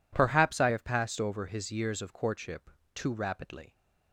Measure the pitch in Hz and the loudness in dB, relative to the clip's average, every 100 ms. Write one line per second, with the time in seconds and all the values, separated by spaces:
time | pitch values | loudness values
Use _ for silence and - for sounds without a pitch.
0 | _ - 127 147 160 - 127 113 - 120 | _ 2 4 6 4 4 4 4 0 0
1 | 117 - 107 104 92 107 98 107 110 104 | 0 -2 -2 -2 -6 -6 -4 -2 -2 -2
2 | 98 - 117 107 - 82 - _ _ - | -8 -4 -4 -2 -8 -10 -12 _ _ -6
3 | 139 110 98 - - - 78 _ _ _ | -4 -2 -4 -4 -8 -14 -16 _ _ _
4 | _ | _